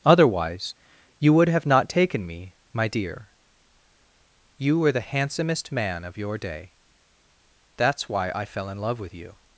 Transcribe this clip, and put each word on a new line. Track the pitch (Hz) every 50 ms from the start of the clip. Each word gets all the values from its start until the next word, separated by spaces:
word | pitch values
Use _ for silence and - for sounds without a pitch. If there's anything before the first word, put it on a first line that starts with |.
| _
"Otherwise | 143 170 175 160 123 98 87 82 82 87 98 - - - _ _ _ _ _ _ _ _ _
you | 143 147 151
would | 160 170
have | 170 165 170 -
not | 147 135 131 - -
taken | - 175 185 180 - 120 92
me, | 85 85 85 92 95 _ _ _ _ -
my | 117 113
dear." | 110 - 113 98 85 85 - 107 _ _ _ _ _ _ _ _ _ _ _ _ _ _ _ _ _ _ _ _ _ _ _ _ _ _
"You | _ 135 139 151 165
were | 160 147
the | 123 123
handsomest | 107 - - 139 139 143 - - 165 165 165 - - -
man | 139 127 110 95 90 85 85
of | 90 90
your | 107 104 104 104
day. | 104 - 92 78 78 80 - _ _ _ _ _ _ _ _ _ _ _ _ _ _ _ _ _ _ _ _ _
That's | - 120 135 139 - - -
why | 104 95 92 92
I | - 101 104
fell | - - 104 98 98
in | 98 101
love | 101 113 123 117
with | 101 87 -
you." | 85 87 92 95 _ _ _ _